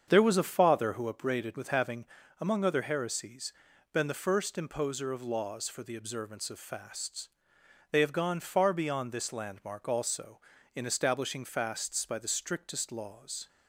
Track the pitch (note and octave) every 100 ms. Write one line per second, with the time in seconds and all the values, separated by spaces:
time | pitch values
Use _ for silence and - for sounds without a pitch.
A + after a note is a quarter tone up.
0 | _ F3+ A3+ F#3 - - F3 C#3+ A2 A2
1 | A#2 A2 C3 B2+ A2+ C3+ B2+ C3+ B2+ A#2+
2 | - - - _ E3+ G#3+ G3 D3 A#2 D3
3 | A#2 - G#2 B2 - _ - _ _ D#3+
4 | D3 C#3+ - G3 - - D#3 - C#3+ C3+
5 | C3+ B2+ B2 A2+ G2+ A2+ - - A#2 A2+
6 | G#2+ A#2 G#2+ G#2 - A#2 - A2 G2+ -
7 | - - - _ _ _ - - _ D3+
8 | D3 E3+ F3 E3+ - F#3+ G3 E3+ D3+ C#3
9 | B2 A#2+ - A2+ G#2+ F#2+ G#2 G#2 - A#2+
10 | A#2+ - G#2+ A2 - - _ - B2 -
11 | C#3 B2+ B2 C#3 B2 - A2+ G#2+ - -
12 | - A2+ A2 - - F3 - C#3 - A#2
13 | G#2 A2 C3 - - _